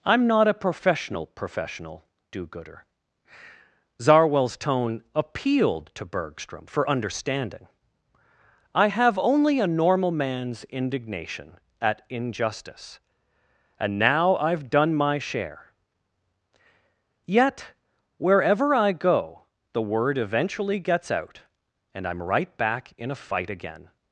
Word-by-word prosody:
"I'm 240 +1 +5
not 220 -2 +5
a 210 - +4
professional 185 -4 -1
professional - - -9 0.3
do 90 - -9
gooder." 80 0 -16 1.2
Zarwell's 145 -2 +6
tone 120 -6 -2
appealed 155 - 0
to - - -11
Bergstrom - - -9
for - - -1
understanding. 135 0 -3 1.1
"I 200 +4 +5
have 225 0 +3
only 290 +6 +3
a 215 - +2
normal 180 +2 +2
man's 125 -6 -4
indignation 125 - -7 0.2
at 110 - 0
injustice. 115 -2 -6 0.8
And 100 -1 -2
now 160 - +5
I've 155 -4 -2
done 150 +2 +4
my 145 -1 +1
share. 130 - -7 1.5
Yet, 245 +9 +2 0.5
wherever 205 +9 +4
I 210 -6 +4
go, 175 - 0 0.3
the 115 - -1
word 115 +6 -1
eventually 200 - -1
gets 175 -1 -1
out, - - -5 0.5
and 95 -1 -9
I'm 90 0 -5
right 85 - -1
back - - -2
in - - -8
a - - -5
fight - - -5
again. - - -11
150 Hz, 115 wpm, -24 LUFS, 120-195 Hz, 1.5 s, Zarwell's